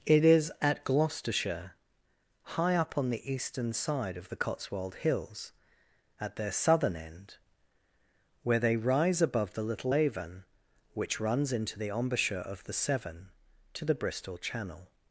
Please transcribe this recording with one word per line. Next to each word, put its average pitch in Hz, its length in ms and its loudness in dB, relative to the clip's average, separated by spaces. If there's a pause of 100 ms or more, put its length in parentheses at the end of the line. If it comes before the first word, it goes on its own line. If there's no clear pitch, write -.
It 156 200 6
is 160 260 8 (100)
at 147 220 2
Gloucestershire 107 920 0 (680)
high 180 340 0
up 170 220 0
on 131 140 2
the 123 200 -4
eastern 127 400 -4
side 113 460 -2
of 90 120 -12
the - 60 -6
Cotswold - 640 -6
Hills 107 560 -4 (680)
at 107 160 -6
their 104 160 -4
southern 156 440 2
end 80 400 -14 (1040)
where 117 180 2
they 113 180 4
rise 147 420 2
above 123 340 2
the 113 80 -4
Little 113 320 -2
Avon 95 540 0 (480)
which - 260 -4
runs 127 320 0
into 110 280 -4
the 104 100 -4
embouchure 117 500 -2
of 95 260 -8
the - 80 -8
Severn 95 580 -4 (420)
to - 120 -8
the 147 100 2
Bristol 92 420 -4
Channel. 92 540 -8 (200)